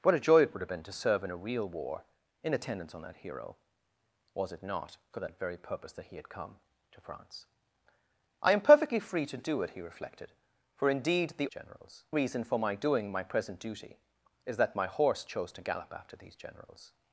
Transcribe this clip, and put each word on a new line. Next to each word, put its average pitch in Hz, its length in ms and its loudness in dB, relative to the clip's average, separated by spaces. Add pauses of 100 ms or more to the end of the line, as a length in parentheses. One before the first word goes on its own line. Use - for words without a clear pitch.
What 180 120 8
a 147 40 0
joy 160 220 10
it 131 120 4
would 92 100 -6
have 90 60 -8
been 90 140 -4
to 101 80 -12
serve 101 320 2
in 92 60 -6
a 87 60 -6
real 104 340 -4
war 69 360 -8 (360)
in 156 120 -2
attendance 104 420 -6
on 82 60 -10
that 87 160 -14
hero! 64 400 -12 (760)
Was 95 200 -4
it 82 100 -14
not 95 340 -8 (140)
for - 80 -10
that 87 180 -8
very 87 200 -6
purpose - 360 -10
that 85 120 -14
he - 100 -18
had - 140 -14
come 90 260 -12 (380)
to - 80 -20
France?" - 460 -16 (960)
I 190 100 6
am 208 80 2
perfectly 294 400 8
free 160 240 -4
to 139 120 -10
do 139 240 -2
it," 85 100 -2
he 95 100 -12
reflected," - 500 -12 (460)
for 139 120 4
indeed 156 480 2
the 143 120 -2
generals - 640 -14
reason 131 340 0
for 120 140 0
my 107 160 0
doing 107 380 0
my 95 100 -2
present 104 380 -2
duty - 400 -10 (440)
is 113 120 -6
that 110 180 2
my 95 140 -2
horse 139 360 0
chose 90 280 -6
to 92 100 -16
gallop 87 320 -6
after - 220 -16
these 95 180 -20
generals." - 600 -20 (180)